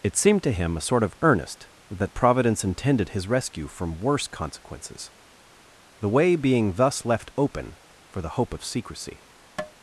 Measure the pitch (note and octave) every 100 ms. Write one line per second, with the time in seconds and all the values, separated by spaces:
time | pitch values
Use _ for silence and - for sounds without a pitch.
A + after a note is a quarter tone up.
0 | G3+ - G3+ G#3 E3 F#2 E2+ E2 - B2
1 | G#2 - D#3+ G#2+ C2 - - - - F#2+
2 | G2 - B2 B2 A#2+ G#2+ G2 F2+ C3+ C3
3 | F#2 G2+ F2+ B2+ - - D2 - F2 E2
4 | A#2 C#3+ - - D2+ - - D2 - -
5 | - - - - - - - - - -
6 | G#2 B2 F3+ F3 C3+ B2+ G#2 F2+ C3 -
7 | A#2 A2+ - - C#3 - A#1+ - - -
8 | - G2 D#2+ - A#2+ - - B2+ - -
9 | - - - - - - D5+ -